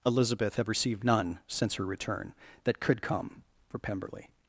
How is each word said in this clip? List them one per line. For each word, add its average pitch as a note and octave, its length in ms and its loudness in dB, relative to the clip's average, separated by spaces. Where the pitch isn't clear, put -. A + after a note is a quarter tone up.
Elizabeth A#2 500 2
have G#2+ 120 0
received A2 360 0
none G#2 440 2
since - 280 -2
her G2 100 -2
return, G2 460 -4
that - 160 0
could B2 220 2
come - 400 -4
for - 100 -10
Pemberley. - 520 -8